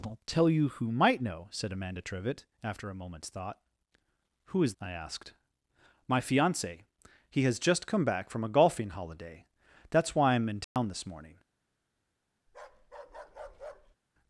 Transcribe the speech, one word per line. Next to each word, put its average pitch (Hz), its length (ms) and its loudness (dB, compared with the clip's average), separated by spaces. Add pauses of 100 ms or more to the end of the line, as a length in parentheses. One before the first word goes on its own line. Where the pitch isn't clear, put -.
"I'll 107 220 -8
tell 165 240 4
you 156 200 4
who 117 220 -4
might 170 300 4
know," 90 300 -4
said 104 200 -6
Amanda 92 300 -6
Trivett, 98 420 -6 (200)
after 107 260 -8
a 95 60 -12
moment's 90 340 -12
thought. 95 300 -10 (880)
"Who 185 180 2
is?" 120 180 2
I 92 120 -8
asked. - 420 -10 (760)
"My 127 140 2
fiance. 135 640 0 (420)
He 139 140 0
has 123 160 2
just - 280 2
come 190 180 2
back 98 260 -2
from 113 140 -4
a 110 40 -4
golfing 120 420 4
holiday. 82 540 -12 (460)
That's 160 240 2
why 135 180 6
I'm 117 160 4
in 104 100 -4
town 117 300 -2
this - 160 -8
morning. 80 300 -12 (3000)